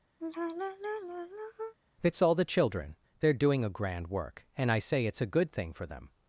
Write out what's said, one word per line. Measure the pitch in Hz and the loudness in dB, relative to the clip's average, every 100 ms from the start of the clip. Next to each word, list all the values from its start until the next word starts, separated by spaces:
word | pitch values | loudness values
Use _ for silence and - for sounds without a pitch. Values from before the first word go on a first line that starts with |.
| _ _ 330 330 339 330 392 392 403 427 359 349 349 403 440 - 440 _ _ _ | _ _ -8 -4 -4 -4 -6 -6 -6 -6 -8 -10 -10 -10 -12 -10 -10 _ _ _
"It's | 175 - | -2 4
all | 170 165 | 4 4
the | 175 | 2
children. | - 127 95 73 - _ _ | 2 2 0 -8 -14 _ _
They're | 156 | 2
doing | 127 143 139 | 6 4 4
a | 110 | 0
grand | 90 98 87 85 | 0 -2 -2 -2
work, | 95 78 - _ - | -4 -4 -10 _ 0
and | 123 | 2
I | 110 | 2
say | - 143 113 | 2 2 2
it's | - | -2
a | 110 | 0
good | 156 175 | 2 2
thing | - 85 | -2 -6
for | - 87 | -8 -10
them. | 67 - _ | -10 -16 _